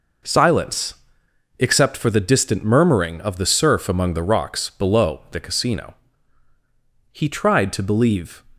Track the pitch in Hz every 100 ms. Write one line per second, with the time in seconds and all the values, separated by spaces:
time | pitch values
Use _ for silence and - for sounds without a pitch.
0 | _ _ - 156 160 127 - - - -
1 | _ _ _ _ _ - 127 - 139 -
2 | 117 104 95 131 - - 107 127 175 117
3 | 85 82 104 92 90 - 156 104 - 92
4 | 90 82 85 107 71 - - _ 95 110
5 | 87 69 - 82 - - 123 95 - -
6 | _ _ _ _ _ _ _ _ _ _
7 | _ - 147 - 208 185 98 - 98 107
8 | 120 98 82 - _